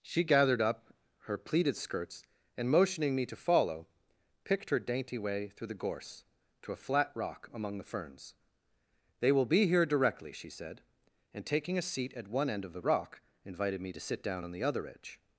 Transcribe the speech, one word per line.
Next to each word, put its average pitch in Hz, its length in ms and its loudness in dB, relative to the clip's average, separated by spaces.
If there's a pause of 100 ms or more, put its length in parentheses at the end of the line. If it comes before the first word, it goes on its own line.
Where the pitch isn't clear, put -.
She - 220 0
gathered 139 380 6
up 113 320 0 (320)
her 104 120 -2
pleated 151 400 2
skirts - 460 -6 (340)
and 120 120 -2
motioning 156 460 4
me 131 120 0
to - 80 -10
follow 95 520 2 (560)
picked 196 260 -2
her 135 100 2
dainty 123 400 -4
way 101 300 -2
through - 180 -10
the 104 80 -6
gorse 90 500 -6 (380)
to - 80 -8
a 95 100 -6
flat 139 320 2
rock 92 400 -6
among 104 240 -4
the 98 60 -6
ferns. 76 520 -8 (840)
"They 127 120 4
will 135 140 4
be 180 220 4
here 170 180 4
directly," 131 460 2
she - 180 -12
said, 82 320 -12 (520)
and 104 120 -8
taking 156 320 -2
a 180 40 0
seat 131 320 -6
at 104 160 -10
one 135 200 0
end 101 140 -2
of 90 80 -8
the 87 100 -8
rock 107 400 0 (220)
invited 95 380 -2
me 92 100 -6
to - 80 -10
sit - 220 -6
down 92 240 -4
on 87 80 -6
the 90 140 -4
other 123 200 -2
edge. - 360 -16 (180)